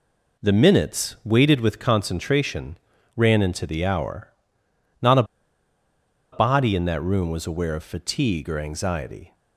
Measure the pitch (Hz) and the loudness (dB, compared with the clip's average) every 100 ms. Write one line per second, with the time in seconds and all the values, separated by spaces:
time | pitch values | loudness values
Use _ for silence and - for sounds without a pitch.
0 | _ _ _ _ 101 101 165 151 76 - | _ _ _ _ 2 6 6 6 2 -6
1 | - - 107 113 147 139 113 - - 107 | -10 -10 0 4 4 4 2 -2 0 0
2 | - 87 - 143 135 78 65 82 _ _ | 0 -6 -2 -2 -2 -8 -10 -16 _ _
3 | _ - 113 110 95 87 78 80 90 90 | _ 0 4 4 2 -2 -6 -4 -2 -2
4 | 58 - - _ _ _ _ _ _ _ | -4 -8 -16 _ _ _ _ _ _ _
5 | 123 131 110 _ _ _ _ _ _ _ | 2 4 2 _ _ _ _ _ _ _
6 | _ _ _ - 110 139 123 95 87 80 | _ _ _ -2 0 2 0 0 -2 -2
7 | 87 98 87 82 90 80 82 78 - 87 | -2 -2 -2 -4 -6 -6 -4 -6 -8 -12
8 | - - 131 82 71 76 76 78 95 82 | -8 -4 -2 -2 -4 -6 -6 -6 -4 -4
9 | 60 53 - _ _ | -8 -14 -20 _ _